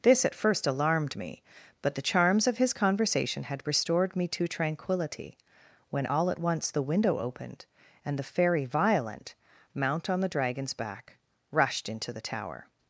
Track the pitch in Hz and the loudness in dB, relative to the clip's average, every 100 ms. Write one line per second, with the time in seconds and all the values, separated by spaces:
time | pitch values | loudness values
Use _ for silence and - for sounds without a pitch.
0 | 240 254 - - 214 202 147 131 151 160 | 6 6 4 2 0 2 0 0 2 2
1 | 147 - 85 - _ - - _ 143 - | 0 -4 -8 -10 _ -20 -20 _ -2 -2
2 | - 190 175 208 247 226 254 - 196 196 | 0 4 4 4 2 2 0 2 2 2
3 | 220 135 131 - 131 139 - 147 - 170 | 2 0 0 -4 -6 -6 -2 -2 2 2
4 | 185 185 175 - 175 - 156 156 - 185 | 2 0 -4 -2 -4 0 -2 -2 -2 -2
5 | 160 - 71 _ _ _ - _ _ 139 | -2 -6 -12 _ _ _ -20 _ _ -2
6 | 135 143 180 - 170 165 - 147 135 175 | 0 2 0 0 0 -2 -2 -2 0 2
7 | 214 143 123 - 127 143 - _ - _ | 2 0 -4 -6 -14 -14 -20 _ -20 _
8 | 147 143 135 - 175 170 131 151 196 190 | -6 -4 -2 2 2 2 0 2 4 2
9 | 113 - - - _ - _ 139 135 156 | 0 -10 -16 -20 _ -20 _ -4 -2 -2
10 | 180 185 190 151 127 127 135 - 113 98 | -2 -2 0 0 -2 -2 -8 -6 -8 -8
11 | - _ _ _ _ 151 135 - - 110 | -16 _ _ _ _ 2 2 0 -8 -8
12 | - 110 - 113 98 62 - _ | -8 -8 -8 -6 -6 -10 -16 _